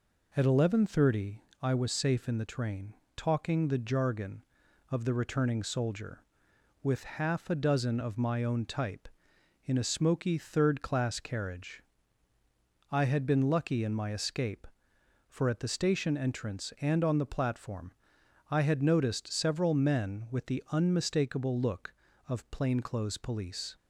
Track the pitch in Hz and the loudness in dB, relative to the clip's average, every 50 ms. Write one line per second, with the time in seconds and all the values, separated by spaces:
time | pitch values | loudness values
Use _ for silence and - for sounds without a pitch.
0 | _ _ _ _ _ _ _ 143 131 135 131 131 151 175 202 226 214 - - 160 | _ _ _ _ _ _ _ 2 4 6 6 6 6 4 4 2 2 2 4 4
1 | 143 135 110 107 98 101 104 113 _ _ - _ - 127 131 123 123 117 - - | 6 6 4 2 -4 -6 -8 -12 _ _ -14 _ -2 0 0 0 0 -2 -2 0
2 | - 139 131 117 - - 117 110 110 - - - 120 110 101 98 98 104 - _ | 2 2 2 2 0 -2 -2 -2 -4 -6 -6 -6 -4 -4 -4 -6 -8 -12 -16 _
3 | _ _ _ - - 165 160 147 - - 165 160 160 143 135 131 113 110 131 135 | _ _ _ -4 0 0 0 0 0 -2 0 0 2 0 0 -2 -2 0 0 0
4 | 131 127 117 107 101 95 107 104 _ _ _ _ _ _ _ _ _ _ 135 123 | 2 0 -2 -2 -6 -8 -10 -14 _ _ _ _ _ _ _ _ _ _ -4 -2
5 | 117 127 120 120 117 - - 135 127 123 117 113 104 - - 127 120 113 104 104 | 0 0 0 0 -2 -2 0 0 0 2 0 0 -2 -2 -2 -2 -2 -2 -4 -6
6 | 107 92 90 - _ _ _ _ _ _ _ _ _ _ _ _ - 139 131 - | -10 -12 -14 -16 _ _ _ _ _ _ _ _ _ _ _ _ -2 -2 -2 -2
7 | - - - - 156 160 170 165 - - 175 147 135 147 143 131 120 123 117 120 | -4 -12 -6 -4 -2 -2 -2 -4 -2 -4 -4 0 2 2 2 2 2 0 -2 0
8 | 120 120 101 113 120 117 120 120 120 120 120 120 113 - - - 131 101 - - | -2 -4 -2 0 0 0 0 0 0 0 0 -2 -2 -4 -4 -4 -2 -4 -4 -10
9 | _ - - _ _ _ _ _ _ _ _ _ _ - 131 127 120 - - - | _ -20 -20 _ _ _ _ _ _ _ _ _ _ 0 0 0 0 0 -2 2
10 | 156 160 170 170 - 180 170 156 - - - 160 151 151 147 135 - - - 127 | 2 2 2 2 0 -2 -2 -2 -4 -2 2 4 4 4 4 0 -4 -2 0 0
11 | 123 120 - - _ - 135 113 101 92 90 90 90 - - - _ _ _ _ | 0 0 -2 -6 _ -6 -6 -4 -4 -6 -8 -10 -14 -16 -18 -20 _ _ _ _
12 | _ _ _ _ _ _ _ _ _ _ _ _ _ _ _ _ _ _ 143 143 | _ _ _ _ _ _ _ _ _ _ _ _ _ _ _ _ _ _ 0 2
13 | 143 123 139 151 135 127 143 135 135 135 156 170 - - 139 117 110 107 107 110 | 2 2 2 0 2 2 4 4 4 4 2 0 0 0 -2 0 0 0 0 -2
14 | 107 104 107 104 - - - - 131 107 95 _ - - - _ _ _ _ _ | -2 -4 -4 -4 -6 -6 -4 -4 -4 -4 -4 _ -14 -20 -20 _ _ _ _ _
15 | _ _ _ _ _ _ - - 135 123 117 - - 123 - - 180 185 196 - | _ _ _ _ _ _ -4 0 0 0 0 0 -4 -6 -2 0 0 0 0 0
16 | - 170 147 143 131 131 123 - - 110 98 95 - - - - 143 143 160 170 | 0 -2 -2 0 0 -2 -2 -2 -6 -6 -6 -6 -10 -12 -10 -4 -2 0 2 2
17 | 165 160 151 147 143 - - - 135 120 113 - - - 101 87 80 92 _ _ | 2 2 2 2 0 0 -2 -2 -2 -2 -2 -6 -10 -10 -10 -10 -10 -14 _ _
18 | _ _ _ _ _ _ _ _ _ _ 143 156 147 151 156 131 139 156 165 165 | _ _ _ _ _ _ _ _ _ _ 0 2 2 2 2 2 4 4 4 4
19 | 139 120 107 - _ - - - - 160 156 160 180 170 156 139 135 147 147 127 | 4 2 -2 -4 _ -6 -6 -2 0 0 0 2 0 2 4 4 4 4 4 2
20 | 104 98 98 104 113 113 127 127 - - 131 135 - - - 156 170 180 180 170 | 0 -2 -6 -8 -8 -4 -4 -4 -2 -2 -4 -4 -4 -2 0 2 2 4 2 2
21 | 160 - - 160 143 127 - 139 127 131 123 123 127 120 92 - _ - _ _ | 0 0 0 0 0 0 -2 -4 -2 0 0 2 0 0 -2 -2 _ -18 _ _
22 | _ _ _ _ _ - 147 - - _ - - 139 131 127 123 120 - - 117 | _ _ _ _ _ -6 -6 -6 -6 _ -6 -2 0 0 0 0 0 -2 -2 -2
23 | 107 104 - - - - 117 107 98 90 92 - - - - _ _ | -2 -2 -4 -6 -6 -6 -4 -4 -4 -6 -6 -8 -10 -10 -12 _ _